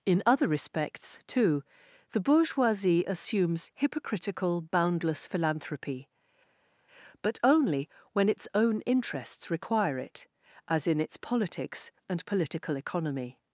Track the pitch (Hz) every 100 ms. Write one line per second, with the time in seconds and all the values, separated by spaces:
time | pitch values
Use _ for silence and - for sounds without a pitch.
0 | - 180 - 262 240 151 - 165 151 -
1 | - - - 254 208 147 - _ - -
2 | _ 220 185 311 320 - 240 202 196 170
3 | - 180 - 208 175 165 - - 285 311
4 | - 202 - - 180 175 165 175 170 170
5 | 165 151 - 180 160 156 - 147 - 131
6 | - _ _ _ _ _ _ _ _ -
7 | - _ 208 - 254 311 247 139 143 -
8 | _ 202 196 - - 208 233 214 - 254
9 | - 147 110 - - 170 - 226 180 131
10 | 127 - - _ _ - - 160 170 156
11 | 156 - - 240 190 - - - - _
12 | - 175 - 202 151 165 - 139 - 180
13 | 156 135 123 - _